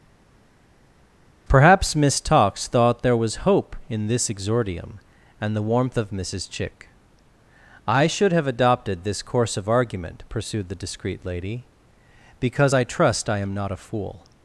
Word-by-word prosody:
Perhaps 160 +5 +7
Miss 140 -2 +3
Tox 125 -10 +3
thought 120 -1 +2
there 125 -1 +4
was 115 - -3
hope 195 - +2
in 110 -2 -5
this 120 +1 +1
exordium, 105 -1 -4 0.4
and 105 0 -3
the 105 - -2
warmth 120 +3 0
of 115 -4 -3
Missus 95 -2 -6
Chick. - - -10 1.0
"I 140 +4 +4
should 170 +4 +2
have 165 -5 +1
adopted 125 -7 +1
this 100 -2 -3
course 120 -4 -1
of 110 0 -6
argument," 110 -8 -2
pursued 105 -5 -6
the 100 - -9
discreet - - -9
lady, 95 +7 -8 0.8
"because 135 +2 +2
I 130 - +5
trust 120 - +1
I 105 - 0
am 100 0 -5
not 100 0 -5
a 95 - -6
fool. - - -10
115 Hz, 150 wpm, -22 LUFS, 100-130 Hz, 1.0 s, Perhaps